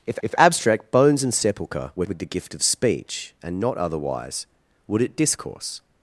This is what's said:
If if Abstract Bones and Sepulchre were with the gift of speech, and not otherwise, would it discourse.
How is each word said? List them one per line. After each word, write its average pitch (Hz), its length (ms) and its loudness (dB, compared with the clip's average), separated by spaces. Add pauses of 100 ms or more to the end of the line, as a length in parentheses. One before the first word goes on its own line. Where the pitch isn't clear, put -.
If - 160 -4
if 107 140 -4
Abstract 147 560 4
Bones 139 300 6
and 127 100 0
Sepulchre 80 640 -2
were 90 120 0
with 92 120 -6
the 85 80 -6
gift - 280 -6
of 78 80 -6
speech, - 800 -2
and 87 160 -6
not 117 200 -2
otherwise, 69 680 -4 (420)
would 107 120 0
it - 160 -2
discourse. - 640 -4 (240)